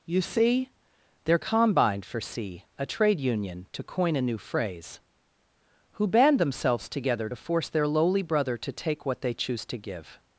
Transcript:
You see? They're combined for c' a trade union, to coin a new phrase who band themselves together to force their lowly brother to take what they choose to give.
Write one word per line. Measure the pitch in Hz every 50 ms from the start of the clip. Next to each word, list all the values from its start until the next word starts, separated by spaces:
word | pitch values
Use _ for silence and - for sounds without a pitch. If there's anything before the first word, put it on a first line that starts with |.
| _
You | - 170 185
see? | 180 - - 226 226 240 247 254 262 - _ _ _ _ _ _ _ _ _ _ _
They're | - 165
combined | 160 - - 220 226 233 226 180 151 123 107 98 101 95
for | - - 117
c' | - - - 123 107 98 90 87 _ _ _ -
a | 139
trade | - - - 220 214 208 151
union, | 135 127 117 107 101 95 87 90 92 _
to | - -
coin | 131 - - - 180 170 160
a | 139
new | 127 123 117
phrase | 104 - - - 156 120 101 90 85 82 - - - _ _ _ _ _ _ _ _ _ _ _ _ _ _ _ _ _ _
who | _ - 208
band | 190 175 226 262 302 294 220
themselves | 175 143 127 - - 135 120 117 - -
together | - 147 117 131 120 107 110 107
to | 120
force | - - - 170 165 156 -
their | - 156 151
lowly | 147 151 156 160 180 190 196
brother | 185 156 165 147 139 127 120
to | 117 - 147
take | - - - 165 151 - -
what | 135 127 _
they | - 123
choose | 117 - - - 123 113 -
to | - - 110
give. | 104 107 92 85 80 - - - _ _ _